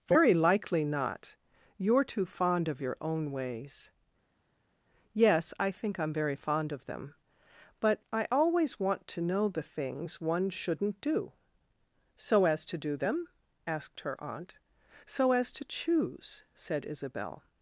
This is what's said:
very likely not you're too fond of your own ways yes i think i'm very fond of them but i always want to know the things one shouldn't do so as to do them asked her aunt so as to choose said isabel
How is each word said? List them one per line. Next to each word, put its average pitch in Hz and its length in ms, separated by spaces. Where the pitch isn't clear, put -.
very 277 260
likely 170 500
not 143 520
you're 233 260
too 208 220
fond 175 420
of 139 140
your 127 200
own 160 300
ways 131 600
yes 208 440
i 196 140
think 202 260
i'm 156 140
very 151 240
fond 156 380
of 135 140
them - 280
but 214 220
i 220 200
always 330 480
want 196 300
to - 120
know 185 260
the 175 160
things 139 580
one 170 300
shouldn't 196 500
do 285 320
so 202 300
as 156 180
to - 120
do 147 200
them 262 320
asked 156 340
her 135 220
aunt 143 340
so 254 280
as 247 180
to - 140
choose - 760
said - 300
isabel 131 580